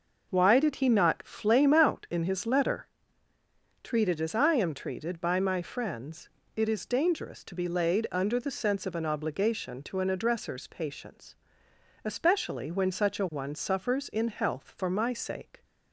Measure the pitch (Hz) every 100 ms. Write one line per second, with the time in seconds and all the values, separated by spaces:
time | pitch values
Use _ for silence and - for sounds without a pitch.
0 | _ _ _ 185 185 247 302 - 262 220
1 | 170 - - - 208 240 285 311 262 -
2 | - 175 165 190 220 269 156 95 - _
3 | _ _ _ _ _ _ _ _ - 233
4 | 196 160 160 220 294 302 175 139 151 123
5 | 156 180 175 185 196 185 175 - 220 117
6 | 139 160 - _ _ - 220 214 - 247
7 | 339 330 - - - 170 175 175 170 196
8 | 220 180 202 240 269 - 214 196 190 165
9 | 160 151 156 151 214 220 - 123 147 190
10 | 185 185 226 233 - 127 - - 156 -
11 | - - - _ _ _ _ _ _ _
12 | 220 - 330 392 - 135 135 180 190 185
13 | 202 - 185 151 135 151 - 190 247 262
14 | - 214 233 - 190 127 - - 180 185
15 | 240 240 - - - - _ _ _